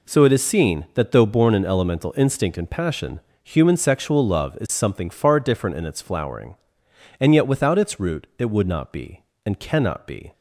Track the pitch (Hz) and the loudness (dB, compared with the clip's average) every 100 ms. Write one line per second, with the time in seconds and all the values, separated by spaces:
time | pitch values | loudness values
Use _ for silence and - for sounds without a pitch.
0 | - 151 139 135 - 214 123 78 76 - | 0 4 6 4 2 2 2 0 -4 -4
1 | 113 127 110 117 117 104 92 92 90 85 | 2 4 4 4 4 2 2 0 0 -2
2 | 87 - 135 - 95 85 85 - 170 - | -6 0 0 0 -4 -4 -8 -6 -6 -6
3 | 69 65 _ _ _ 156 165 175 - 135 | -8 -12 _ _ _ 2 4 4 0 -2
4 | - 147 113 85 69 - - - 107 98 | 0 0 2 0 -2 -8 -8 -2 -2 -4
5 | 87 - 143 151 127 113 101 76 82 - | -10 -2 2 2 0 -2 -4 -6 -8 -10
6 | - 87 73 55 57 - _ _ _ _ | -8 -6 -6 -10 -14 -20 _ _ _ _
7 | - _ 135 156 127 135 143 180 214 - | -20 _ 4 4 2 0 0 0 -2 -4
8 | 92 76 _ - 120 104 92 82 64 73 | -4 -4 _ -8 -4 -2 -2 -4 -6 -12
9 | 60 92 _ _ - 98 - 160 110 - | -14 -18 _ _ -8 -8 -4 -2 -2 -4
10 | - 62 87 _ | -12 -16 -16 _